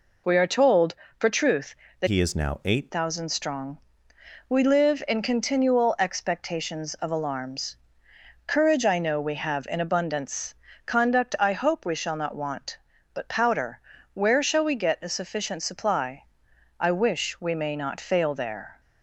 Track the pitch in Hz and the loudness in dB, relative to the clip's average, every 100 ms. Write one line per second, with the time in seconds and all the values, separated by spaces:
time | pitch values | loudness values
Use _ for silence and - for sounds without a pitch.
0 | _ _ 180 180 180 - 269 190 170 - | _ _ 2 2 2 6 6 6 4 0
1 | - _ 226 - 294 151 - - - _ | -20 _ 0 2 2 2 -2 -18 -20 _
2 | 185 104 87 82 71 71 92 120 - 175 | 2 2 2 0 -2 -2 0 0 0 -4
3 | 165 160 160 - 156 139 135 143 _ _ | -2 -4 -6 -6 -6 -6 -8 -12 _ _
4 | _ _ - - _ 262 269 285 294 294 | _ _ -20 -20 _ 2 4 6 4 2
5 | - 226 220 240 226 269 262 247 233 - | -2 -2 0 -2 0 2 4 4 4 2
6 | 185 - - 175 - 165 - 156 156 - | -2 -2 -4 -4 -4 -6 -6 -8 -8 -6
7 | 165 160 151 131 131 135 - - _ _ | -4 -2 -2 -6 -8 -8 -10 -12 _ _
8 | _ - - - - 294 311 311 226 175 | _ -20 -20 -18 -2 2 4 4 2 2
9 | 165 151 147 147 160 143 135 170 170 175 | 0 -2 -2 -4 -4 -4 -4 -4 0 0
10 | 170 147 135 - - - - - - 233 | 0 -4 -6 -10 -12 -16 -20 -18 -2 2
11 | 240 247 247 - 202 190 277 320 185 160 | 4 2 0 0 0 2 0 0 -4 -4
12 | 170 156 151 143 143 135 - - _ _ | -4 -4 -6 -6 -8 -8 -12 -16 _ _
13 | _ - - - 240 185 123 120 - - | _ -12 -6 0 2 0 -4 -8 -20 -20
14 | _ - 202 262 269 311 311 254 175 - | _ 0 2 2 2 0 0 0 0 0
15 | 175 - 185 214 - 180 - 180 214 170 | -4 -8 -6 -6 -6 -6 -8 -4 -2 0
16 | 127 139 _ _ _ _ _ _ 175 180 | -2 -8 _ _ _ _ _ _ -2 2
17 | 226 160 - - 170 165 151 147 139 - | 0 0 -6 -4 -4 -2 -2 -4 -6 -8
18 | - 180 156 139 117 107 - - _ _ | 0 0 2 -2 -6 -6 -12 -20 _ _